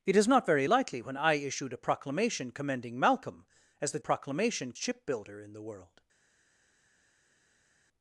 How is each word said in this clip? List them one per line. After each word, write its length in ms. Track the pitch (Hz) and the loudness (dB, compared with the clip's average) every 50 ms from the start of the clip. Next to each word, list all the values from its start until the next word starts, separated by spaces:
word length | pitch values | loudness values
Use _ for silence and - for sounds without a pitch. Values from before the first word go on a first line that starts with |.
| _ | _
"It 100 | 196 180 | 4 4
is 120 | 208 202 | 6 6
not 180 | 220 277 247 - | 6 4 4 6
very 220 | - 160 139 135 | 4 4 4 6
likely, 360 | 151 220 262 262 - - 123 | 4 4 4 2 0 -6 -8
when 160 | 107 127 135 | -8 -8 -6
I 160 | 135 151 160 156 | 0 2 2 2
issued 400 | 147 143 135 - - 143 127 120 | 2 0 -4 -6 -6 -6 -8 -8
a 40 | |
proclamation 720 | - - - 139 - - 139 135 175 226 233 - - 139 123 | -4 0 0 0 0 0 -4 -2 0 0 0 0 -4 -8 -8
commending 480 | - - 143 143 135 123 120 120 117 127 | -6 -6 -4 -4 -4 -4 -4 -8 -2 2
Malcolm 460 | 165 226 269 - - 117 90 85 - _ _ _ _ _ _ _ | 4 4 4 2 -2 -12 -12 -12 -20 _ _ _ _ _ _ _
as 120 | 147 139 | -6 -4
the 80 | - 147 | -4 -6
proclamation 760 | - - 143 - - 143 135 160 214 233 - - 139 123 113 | 0 0 -2 -2 0 -6 -2 0 0 0 -2 -4 -8 -8 -8
shipbuilder 640 | - - - 247 - _ - 135 110 101 101 101 104 | -6 -6 -6 -6 -6 _ -6 -6 -6 -6 -12 -14 -16
in 120 | 104 104 | -16 -16
the 100 | 104 107 | -16 -12
world." 400 | 107 110 107 95 87 _ _ _ _ _ _ _ _ _ _ _ _ _ _ _ _ _ _ _ _ _ _ _ _ _ _ _ _ _ _ _ _ _ _ _ _ _ _ _ _ _ _ _ | -12 -12 -12 -12 -16 _ _ _ _ _ _ _ _ _ _ _ _ _ _ _ _ _ _ _ _ _ _ _ _ _ _ _ _ _ _ _ _ _ _ _ _ _ _ _ _ _ _ _